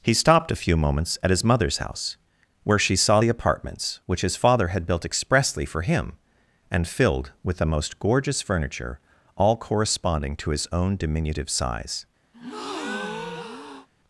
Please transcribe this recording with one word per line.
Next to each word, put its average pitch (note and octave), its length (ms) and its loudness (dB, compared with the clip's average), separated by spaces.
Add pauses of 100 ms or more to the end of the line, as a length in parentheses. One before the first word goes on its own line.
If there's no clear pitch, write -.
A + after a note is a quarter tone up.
He A2+ 120 4
stopped D#3+ 360 4
a - 100 -2
few E2+ 140 4
moments D2+ 460 0
at F2+ 80 2
his F#2 140 4
mother's A2 340 4
house, - 400 -8 (460)
where G#2 160 4
she - 160 2
saw G#2 260 4
the A2+ 100 4
apartments - 800 -2
which F2+ 140 -2
his F#2 160 0
father A#2+ 320 4
had F2 180 -2
built F2 180 0
expressly - 600 0
for D#2 160 -4
him, F#2 320 -2 (580)
and E2+ 160 0
filled C#2+ 460 0 (100)
with - 160 -2
the D#2+ 80 0
most D#2 320 -2
gorgeous C3+ 420 0
furniture C2 600 -4 (360)
all A2 200 4
corresponding E2+ 800 -2
to - 140 -4
his D2 200 -2
own F2+ 240 0
diminutive D#2 560 -2
size. - 560 -6 (2000)